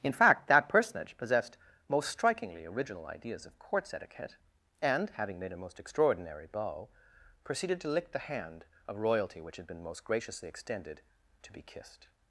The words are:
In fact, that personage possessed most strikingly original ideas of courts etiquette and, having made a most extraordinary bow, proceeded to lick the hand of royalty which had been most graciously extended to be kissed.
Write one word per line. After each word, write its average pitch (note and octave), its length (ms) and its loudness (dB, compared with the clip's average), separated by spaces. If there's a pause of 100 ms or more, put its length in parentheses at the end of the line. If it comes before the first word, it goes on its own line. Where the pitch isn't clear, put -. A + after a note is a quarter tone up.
In C#3 100 0
fact, - 340 8
that C#3+ 220 8
personage - 480 2
possessed A#2+ 400 0 (300)
most C#3+ 220 0
strikingly G2 560 0
original G2 420 -6
ideas - 380 -8
of - 140 -20
courts - 340 -2
etiquette - 440 -10 (440)
and, D#3 300 2
having G2 280 -4
made F#2 120 -6
a F2+ 60 -10
most F2+ 220 -12
extraordinary F2 680 0
bow, G2+ 420 -6 (540)
proceeded F3+ 380 -4
to D#3 80 -4
lick E3 220 0
the C#3 80 -4
hand E2 460 -8 (220)
of G2+ 100 -8
royalty G#2+ 440 2
which E2 160 -12
had F2+ 100 -12
been E2+ 160 -10
most E2 200 -10
graciously A2 460 -4
extended E2 520 -10 (420)
to - 80 -20
be - 100 -16
kissed. - 460 -18 (240)